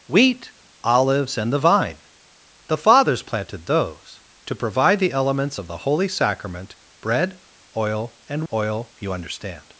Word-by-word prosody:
Wheat, 245 +5 +4 0.3
olives, 135 +2 +2
and 115 +3 -2
the 145 - +2
vine; - - +3 0.7
the 155 - 0
Fathers 225 - +6
planted 100 -6 -7
those, - - -2 0.2
to - - -5
provide 130 - +2
the 185 -2 +2
elements 135 +1 -1
of 95 - -9
the 85 0 -10
Holy 150 +8 0
Sacrament 95 - -3 0.3
bread, 170 - -1 0.4
oil, 110 +1 -3
and 150 +2 -5
oil, 110 +1 -3
you 100 -3 -6
understand. 90 -2 -8
130 Hz, 140 wpm, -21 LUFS, 110-155 Hz, 0.7 s, Fathers